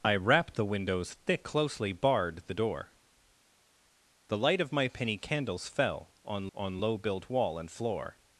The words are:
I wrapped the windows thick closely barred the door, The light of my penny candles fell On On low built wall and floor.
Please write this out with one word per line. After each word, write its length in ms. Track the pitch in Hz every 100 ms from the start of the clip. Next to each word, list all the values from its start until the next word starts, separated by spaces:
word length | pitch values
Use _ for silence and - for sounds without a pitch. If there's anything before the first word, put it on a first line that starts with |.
I 120 | 110
wrapped 400 | 101 98 156 165
the 100 | -
windows 480 | 104 101 95 92 87
thick 320 | - - 170
closely 540 | - 151 151 - 104
barred 480 | 92 135 123 87 85 -
the 80 |
door, 360 | 98 110 76 - _ _ _ _ _ _ _ _ _ _ _ _ _ _
The 100 | 107
light 240 | 139 185
of 100 | 147
my 160 | 147 131
penny 300 | - 117 104
candles 500 | - 151 135 151 -
fell 440 | - 123 73 - _
On 260 | - 101 98
On 280 | - 98 92
low 200 | 107 110
built 280 | 104 95 -
wall 300 | 127 101 82
and 140 | 82
floor. 460 | - 117 90 62 - _